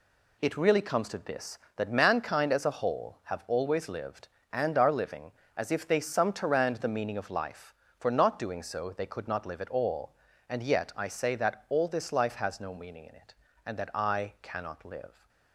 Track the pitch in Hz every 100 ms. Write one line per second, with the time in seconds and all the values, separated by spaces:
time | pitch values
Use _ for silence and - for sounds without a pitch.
0 | _ _ _ _ 143 147 180 208 202 120
1 | 107 98 - - - - - - 104 120
2 | 165 233 - 151 147 139 147 - 101 67
3 | 58 - - 92 - 120 139 160 156 85
4 | 69 - - _ _ 113 151 147 131 143
5 | - 73 80 _ _ - 113 160 - 156
6 | 147 - 185 196 170 139 127 117 120 110
7 | 107 104 - 87 76 - - _ _ _
8 | 127 123 202 - 107 87 - 80 90 92
9 | 95 - 104 107 92 85 95 127 113 80
10 | - _ _ _ - 123 127 135 87 -
11 | 98 - 123 123 110 - _ 147 170 165
12 | - 139 120 - 98 - 98 90 87 82
13 | 80 - - _ _ _ - 104 98 -
14 | 104 101 104 - - 90 87 78 90 85
15 | - _ _ _ _